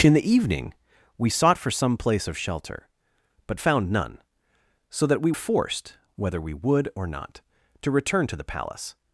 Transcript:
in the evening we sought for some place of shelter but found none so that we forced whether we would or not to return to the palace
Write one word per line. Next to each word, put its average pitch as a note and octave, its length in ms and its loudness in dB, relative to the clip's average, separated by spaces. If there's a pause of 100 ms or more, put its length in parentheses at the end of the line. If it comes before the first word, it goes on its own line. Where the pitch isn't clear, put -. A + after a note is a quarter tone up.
in D3+ 100 10
the D#3 140 4
evening C3+ 460 0 (460)
we A#2+ 100 2
sought E3+ 300 4
for - 100 -4
some B2 260 0
place A2 320 0
of E2 80 -6
shelter - 540 -8 (560)
but - 140 -6
found B2 320 2
none C#2 260 0 (720)
so - 160 0
that C#3 160 2
we E3 100 2
forced - 680 -2 (180)
whether F2+ 240 -2
we D#2+ 140 -6
would C#3 400 0
or F#2 140 -6
not - 340 -10 (400)
to D3 80 -2
return C#3 380 0
to - 80 -6
the C#2+ 80 -10
palace - 500 -10 (200)